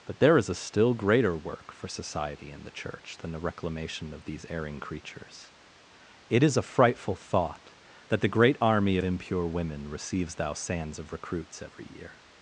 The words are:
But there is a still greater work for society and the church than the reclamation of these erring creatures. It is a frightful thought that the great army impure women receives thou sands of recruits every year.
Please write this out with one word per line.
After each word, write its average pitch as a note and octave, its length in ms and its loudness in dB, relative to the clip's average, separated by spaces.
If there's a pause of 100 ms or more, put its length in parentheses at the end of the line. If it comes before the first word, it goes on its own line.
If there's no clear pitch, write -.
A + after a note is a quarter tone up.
But - 140 -8
there D3+ 180 8
is G#2+ 120 2
a F#2 60 0
still A#2 380 2
greater G#2+ 440 4
work - 340 -10
for - 180 -12
society D2 640 -8
and - 160 -14
the - 60 -14
church - 460 -14
than E2 140 -10
the D#2+ 80 -8
reclamation D#2+ 760 -6
of D2 100 -14
these D#2 220 -10
erring D2+ 340 -8
creatures. - 720 -14 (800)
It A#2 120 4
is D3 140 4
a A#2+ 60 4
frightful A#2+ 540 2
thought - 580 -2 (340)
that G#2+ 140 0
the A2 60 2
great A#2 340 6
army G2+ 400 4
impure F2+ 440 0
women D#2+ 420 -4
receives D#2 460 -4
thou D#2 200 -4
sands D#2+ 440 -6
of D#2 140 -10
recruits - 480 -8
every - 320 -16
year. - 300 -18 (180)